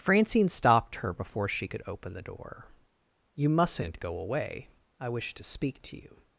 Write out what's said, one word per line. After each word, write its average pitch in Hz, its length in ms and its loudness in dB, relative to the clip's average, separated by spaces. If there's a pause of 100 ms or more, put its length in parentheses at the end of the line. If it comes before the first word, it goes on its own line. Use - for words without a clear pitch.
Francine 208 480 4
stopped - 460 4
her 95 180 -4
before 101 340 -4
she 98 200 -4
could - 200 -10
open 92 280 -10
the 90 80 -12
door. - 460 -14 (680)
"You 147 140 2
mustn't 156 500 2
go 87 180 -6
away; 107 520 -6 (280)
I 127 120 -6
wish 120 240 -6
to 104 100 -12
speak - 380 -4
to - 160 -14
you." - 240 -20 (160)